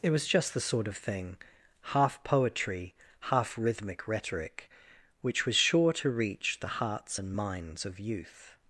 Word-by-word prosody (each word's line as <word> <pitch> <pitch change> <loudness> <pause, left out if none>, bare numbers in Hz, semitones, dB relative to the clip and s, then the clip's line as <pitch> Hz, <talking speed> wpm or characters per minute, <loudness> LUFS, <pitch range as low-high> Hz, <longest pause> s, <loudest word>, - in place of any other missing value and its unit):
It 175 - +4
was 155 -1 +2
just 180 +1 +4
the 125 - -1
sort 115 -3 0
of 100 -2 -6
thing, 95 -2 -6 0.4
half 140 0 +2
poetry, 100 -9 +1 0.4
half - - +2
rhythmic 110 -5 -3
rhetoric, 110 -1 -5 0.5
which 125 0 +1
was 125 -4 0
sure 165 - +7
to 150 -3 0
reach 115 -6 -1
the - - -5
hearts - - -3
and 95 0 -6
minds 90 -5 -5
of 95 -1 -9
youth. 105 -3 -9
110 Hz, 160 wpm, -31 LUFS, 95-130 Hz, 0.5 s, sure